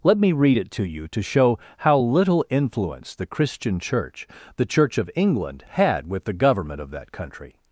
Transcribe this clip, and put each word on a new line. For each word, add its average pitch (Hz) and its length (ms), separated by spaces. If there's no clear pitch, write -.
Let 202 140
me 202 140
read 143 260
it 98 160
to 107 120
you 80 240
to - 140
show 123 360
how 147 200
little 165 540
influence 110 640
the 92 120
Christian 143 540
church, - 480
the 123 100
Church 147 300
of 92 200
England, 101 540
had 82 380
with 95 160
the 107 80
government 87 480
of 69 120
that 71 180
country. - 480